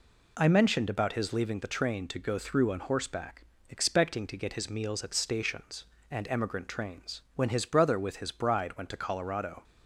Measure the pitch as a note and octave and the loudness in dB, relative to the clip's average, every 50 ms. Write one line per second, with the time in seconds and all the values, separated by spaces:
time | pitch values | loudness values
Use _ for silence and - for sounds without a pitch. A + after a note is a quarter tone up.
0 | _ _ _ _ _ _ _ - D#3+ D#3 F3 G3 A3+ G#3 - C#3 A2+ G2 G2+ - | _ _ _ _ _ _ _ 4 6 8 8 8 8 6 4 2 0 0 2 2
1 | G#2+ G2 - A#2 G#2+ - - A#2 A#2 G#2+ G#2+ G2+ - - - - C3+ B2 A2 G2 | 0 2 2 -2 -2 0 0 0 0 0 -2 -4 -4 -6 -2 0 0 0 0 -2
2 | F#2 E2 - F#2+ - A2 G#2 F#2+ - - - C#3 B2+ G#2+ F#2+ F2+ - - C3 C3+ | -4 -6 -8 -6 -4 -2 -2 -2 -4 0 2 4 4 4 2 -2 -2 0 -2 -2
3 | - - - F2+ - - - - - - _ _ _ - A#2+ - - - - F3 | 0 -4 -6 -8 -8 -8 -16 -20 -20 -20 _ _ _ -20 -6 -2 -2 4 4 4
4 | E3 D#3+ - A#2 G#2 - - F#2+ - G2+ - A2+ G#2 - G#2+ A2 A2 G#2 G#2+ G2+ | 4 4 0 -6 -6 -6 -6 -6 -6 -4 -4 -6 -6 -4 -4 -4 -2 -2 -4 -4
5 | - - - - - - A#2+ A2 A2 - - - - _ - - - - - _ | -6 -4 -2 -4 -2 0 -2 0 0 -2 -4 -6 -12 _ -14 -14 -14 -18 -20 _
6 | _ _ D3 A2+ G#2 - C3 A#2+ A2+ G2+ - F#2+ E2+ - - - G#2+ G2 F2 E2 | _ _ -6 -6 -4 -2 0 0 0 0 -2 -6 -6 -6 -6 -6 -6 -6 -8 -12
7 | - - - - _ _ _ - C3 A#2 A2+ A#2+ - - - D3+ E3 D3+ A#2 F#2+ | -12 -12 -12 -12 _ _ _ -2 0 0 2 -2 -2 2 4 4 4 6 2 0
8 | G2 G2 - - G2+ F2+ - _ A#2 A#2 A#2 G2+ F2+ F2+ - - F#2+ - - - | 0 -4 -4 -6 -10 -10 -6 _ 0 2 2 2 0 -4 -6 -10 -8 -10 -8 -6
9 | - - F#2+ F#2 F2+ F#2 G2 G2+ G2+ F2 - - - _ _ _ _ | -4 -4 -4 -4 -2 -2 -2 -2 -4 -4 -8 -14 -20 _ _ _ _